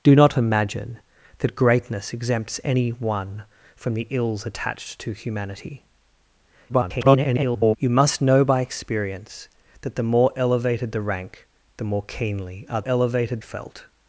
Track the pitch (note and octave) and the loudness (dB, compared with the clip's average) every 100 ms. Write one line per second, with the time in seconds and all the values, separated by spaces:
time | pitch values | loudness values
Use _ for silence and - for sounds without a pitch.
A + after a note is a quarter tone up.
0 | C#3+ C#3 D3 - A2+ G#2+ G#2 - A2 A2+ | 8 8 6 4 0 0 -2 -6 -10 -14
1 | _ _ _ _ A#2+ - B2 B2 - G#2+ | _ _ _ _ -4 2 4 4 0 -10
2 | - A#2 A#2+ A#2 G#2+ - - B2+ A#2+ A#2 | -8 -8 -2 -4 -4 -6 -2 0 -2 -4
3 | A2+ G#2 F#2+ G#2 G#2 _ _ _ B2+ A2 | -4 -4 -6 -12 -16 _ _ _ -4 -4
4 | A2+ C3 A#2 G#2+ G#2 - A2+ A2+ - - | -4 -2 -2 -2 -8 -6 -8 -8 -14 -12
5 | A#2 G2+ A#2+ G#2 G2+ G2 F3 C#3 _ _ | -10 -8 -8 -6 -8 -10 -14 -16 _ _
6 | _ _ _ _ _ _ _ B2+ F2+ - | _ _ _ _ _ _ _ -2 0 2
7 | C3+ C3 C3+ B2 C3 A#2 A2 A2 B2+ B2 | 4 4 4 0 0 2 2 2 2 4
8 | C#3+ - C3 C3+ C#3 B2+ B2+ - - A2 | 2 2 4 4 4 0 -2 -8 -6 -4
9 | G2+ F#2+ G#2 - - _ _ - C3+ A#2+ | -4 -8 -14 -20 -20 _ _ -10 -8 -4
10 | A2+ A#2+ B2+ - B2+ B2 B2 A#2 A2+ A2 | 2 4 4 2 0 2 0 -2 -4 -4
11 | G#2 F#2+ F#2+ - _ _ _ - G#2+ G#2 | -4 -6 -8 -18 _ _ _ -8 -4 -4
12 | - - A2 G2+ F#2 F#2 - A2+ B2+ B2+ | -4 -6 -4 -4 -8 -12 -6 -6 -2 0
13 | B2 B2 A#2 A2+ - - - - - _ | 2 0 -2 -6 -8 -14 -14 -18 -20 _